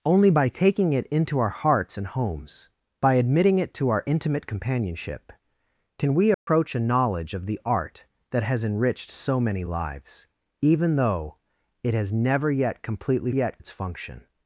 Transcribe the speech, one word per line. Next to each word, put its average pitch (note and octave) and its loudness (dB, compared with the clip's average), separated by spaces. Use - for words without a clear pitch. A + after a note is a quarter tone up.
Only F#3+ 6
by C#3+ 4
taking F#3+ 2
it C3 0
into D3+ 0
our A2+ 0
hearts C3 0
and G2 -6
homes, F2 -6
by C3+ 4
admitting D#3+ 4
it F3+ -2
to C3+ 0
our G#2+ 0
intimate D3+ -2
companionship, F#2+ -4
can C#3+ 0
we G#3 4
approach E3 0
a B2 -2
knowledge A#2 0
of F#2 -6
the G#2+ -4
art G2+ -2
that B2 0
has A2+ -2
enriched A2 0
so - 0
many G#2 -2
lives, E2 -8
even D#3+ 2
though F#2+ 0
it A#2+ 0
has G#2+ -2
never C3 0
yet C3 -2
completely B2 -2
yet B2 -2
its - -12
function. E2+ -10